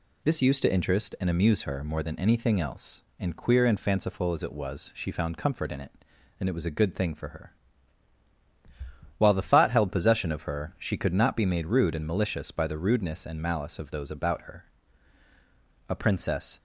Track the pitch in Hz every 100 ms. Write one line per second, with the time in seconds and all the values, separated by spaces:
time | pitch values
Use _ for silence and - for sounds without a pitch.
0 | _ _ 151 165 131 139 - 92 87 95
1 | - - 90 85 107 104 - 69 76 80
2 | 78 - 98 117 120 101 76 57 - -
3 | _ _ 92 80 - 123 123 104 - 95
4 | - - 90 82 78 71 67 71 - -
5 | - 90 82 85 143 131 73 71 69 _
6 | _ _ _ _ 92 82 80 76 104 -
7 | 87 76 76 - - _ _ _ _ _
8 | _ _ _ _ _ _ - - - -
9 | - _ 107 95 - 147 117 117 104 95
10 | 95 113 85 78 - 73 78 - - 101
11 | 95 92 127 - 95 87 80 123 92 78
12 | 78 90 104 - - - 80 78 92 120
13 | 87 78 - 80 85 82 73 - 71 76
14 | 71 73 85 85 - - - _ _ _
15 | _ _ _ _ _ _ _ _ - 92
16 | 113 95 - 73 - -